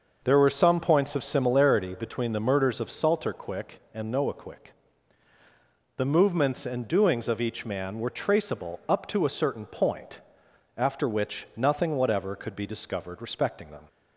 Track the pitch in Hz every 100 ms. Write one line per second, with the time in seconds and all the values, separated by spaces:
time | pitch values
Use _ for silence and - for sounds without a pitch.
0 | _ _ - 143 139 - 175 175 - 151
1 | 135 135 - 139 123 131 143 113 92 92
2 | - - 120 107 113 143 135 - 110 -
3 | 156 165 110 - - 95 - - _ 110
4 | 110 127 135 - 90 - - _ _ _
5 | _ _ _ _ _ _ _ _ _ -
6 | 135 156 196 175 139 123 123 123 110 175
7 | 202 120 113 110 117 - 113 98 95 110
8 | 120 - - 202 - - 87 87 - 185
9 | - 208 147 - 147 113 104 - 170 78
10 | 73 - _ _ _ _ _ - 131 -
11 | 131 104 104 - - - 135 147 170 147
12 | 127 104 95 98 - 104 101 107 - 92
13 | 87 87 - - 131 - 78 73 76 _
14 | _